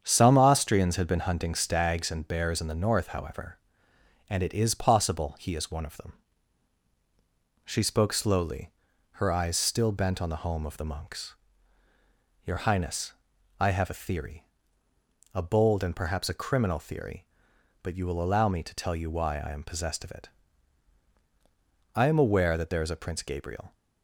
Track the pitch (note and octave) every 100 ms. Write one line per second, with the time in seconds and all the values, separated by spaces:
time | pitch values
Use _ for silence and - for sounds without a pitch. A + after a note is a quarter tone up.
0 | - - A#2+ C3+ C3+ C#3 - G2+ F2+ F2
1 | E2+ F2 F#2+ F2 E2+ D#2+ - E2+ E2+ E2+
2 | - D#2+ D#2 E2 E2+ E2+ E2 D#2+ G#2 G#2+
3 | - - - - - - _ _ _ _
4 | _ _ _ F#2+ F2+ G2+ A2+ - - A2+
5 | - E2+ D2 - - D#2+ - D#2+ D2+ -
6 | - - _ _ _ _ _ _ _ _
7 | _ _ _ _ _ _ - - G#2 -
8 | G#2 - G#2+ F#2 E2+ C2+ - _ _ _
9 | _ - G2 F2 E2+ F2 - - A2+ G2+
10 | F#2+ F2+ E2+ D#2+ F2 D#2+ D2+ - D#2 D2
11 | - - - - _ _ _ _ _ _
12 | _ _ _ _ - F2 - G2 D#2+ -
13 | - _ _ _ _ _ G2 F#2+ F#2 -
14 | - F2 - D#2 _ _ _ _ _ _
15 | _ _ _ F#2+ E2+ A2 A2 G2+ F#2 -
16 | F2 F#2 - F2 - C3+ G2+ D#2 - -
17 | - - _ _ _ _ _ _ F#2 F2+
18 | F2+ E2+ F2 G2+ A2 F2+ - - F#2 E2+
19 | D#2+ E2 D#2+ D2 D2 D2 - D#2 E2+ -
20 | - - - _ _ _ _ _ _ _
21 | _ _ _ _ _ _ _ _ _ -
22 | C3+ D#3+ B2+ G2+ F2 E2 D#2+ E2+ D#2+ E2
23 | - E2 - C#2 - - - _ _ _